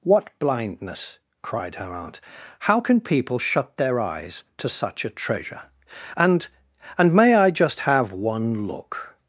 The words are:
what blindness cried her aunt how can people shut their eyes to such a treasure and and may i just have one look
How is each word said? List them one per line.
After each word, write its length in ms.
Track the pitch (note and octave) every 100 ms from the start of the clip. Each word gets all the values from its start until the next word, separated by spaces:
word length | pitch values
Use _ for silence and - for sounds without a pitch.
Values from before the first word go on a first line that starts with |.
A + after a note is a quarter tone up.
what 280 | F3 G3+ - _
blindness 800 | C#3+ B2 A2 F2 F#2+ E2 - - _ _
cried 320 | - - F2+
her 180 | - F#2
aunt 280 | F2 D#2+ - - - - -
how 200 | - A3
can 200 | A3+ B3
people 360 | - C#3+ A#2+ B2
shut 400 | - D#3 C#3 -
their 220 | C3 B2
eyes 440 | G2+ D#2 D#2+ - _ -
to 100 | B2+
such 380 | - - -
a 60 | A2
treasure 580 | - - A2 - - - _ _ - - -
and 320 | F3+ F3 - _ _ _ - -
and 140 | F3
may 220 | F3 A#3+
i 160 | A3+ F#3+
just 300 | E3 D#3+ -
have 340 | - C#3 A2+
one 520 | F#2 A2 A2 A2+ G#2+ G2+
look 480 | - - - - _